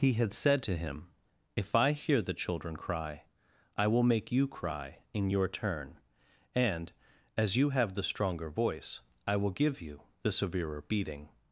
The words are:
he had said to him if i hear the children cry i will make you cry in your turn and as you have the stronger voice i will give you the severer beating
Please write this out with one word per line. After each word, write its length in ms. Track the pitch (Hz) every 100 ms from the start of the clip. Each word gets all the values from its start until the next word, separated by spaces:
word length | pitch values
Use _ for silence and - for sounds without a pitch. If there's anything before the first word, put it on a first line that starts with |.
he 120 | 135
had 200 | 113 107
said 300 | - 143 139
to 120 | -
him 360 | 85 80 73 85 _ _ _ _
if 200 | - 95
i 160 | 117 135
hear 320 | 147 - 135
the 100 | 92
children 420 | 87 - 82 85
cry 500 | 80 - 82 78 73 _ _ _ _ _ -
i 120 | 104
will 140 | 117
make 300 | 120 113 -
you 160 | 127 139
cry 540 | - 85 73 69 - _
in 180 | 107 98
your 200 | 98 92
turn 500 | - 104 80 69 - _ _ _ _ _
and 380 | 123 120 85 82 _ _ _ _ -
as 200 | 107 110
you 140 | 147
have 240 | 131 107
the 100 | 95
stronger 440 | - - 98 85 80
voice 520 | 78 117 78 - - _ _ -
i 80 |
will 160 | 104 101
give 320 | 90 151 135
you 220 | 80 73 - _
the 100 | 107
severer 500 | - 95 90 80 73
beating 480 | - 107 85 73 73 _ _